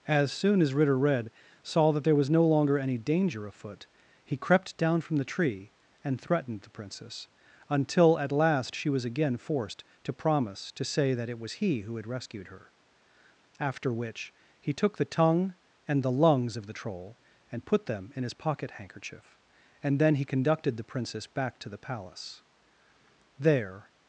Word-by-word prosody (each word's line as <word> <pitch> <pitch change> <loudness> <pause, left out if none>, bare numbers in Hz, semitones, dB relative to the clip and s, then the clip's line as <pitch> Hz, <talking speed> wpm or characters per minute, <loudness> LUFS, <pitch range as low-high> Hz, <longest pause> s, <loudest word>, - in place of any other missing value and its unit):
As 145 -3 +3
soon 195 +4 +3
as 145 -5 +3
Ritter 140 -2 +4
Red 130 -4 +2 0.3
saw 155 -2 +4
that 150 -2 -2
there 155 0 +5
was 145 -1 +3
no 165 +1 +6
longer 150 -3 +4
any 130 -2 -2
danger 150 - 0
afoot, 105 -1 -15 0.4
he 145 - -4
crept 180 +7 +2
down 165 0 +2
from 155 0 -2
the 135 - 0
tree 110 - -3 0.3
and 135 -4 -3
threatened 120 - -3
the - - -22
Princess, 105 -3 -12 0.4
until 160 +4 +5
at 145 -1 -3
last 145 -4 +2
she 155 - -3
was 135 -3 0
again 125 +1 -1
forced 125 - -5 0.2
to - - -4
promise 135 -11 -1
to - - -6
say 135 0 +1
that 120 -1 -4
it 120 -1 -8
was 110 -1 -8
he 175 - -1
who 115 +3 -9
had 110 -1 -10
rescued 120 -6 -9
her; - - -20 0.9
after 135 -2 -3
which 115 -2 -7 0.3
he 145 - -3
took 210 +6 0
the - - +1
tongue 170 +3 +2 0.3
and 145 -3 +1
the 130 -1 0
lungs 130 -5 +4
of 110 -4 -9
the 110 - -12
Troll 95 +1 -11 0.3
and 120 0 -9
put 210 0 +1
them 100 -6 -7
in 130 - -4
his 120 - -6
pocket 145 -3 -4
handkerchief, 100 -4 -15 0.5
and 140 0 +1
then 155 -1 +6
he 140 - -1
conducted 140 -1 0
the 115 - -8
Princess 110 -3 -7
back - - -5
to - - -11
the - - -13
palace. - - -11 1.0
There 120 -10 +1
140 Hz, 180 wpm, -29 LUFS, 115-155 Hz, 1.0 s, no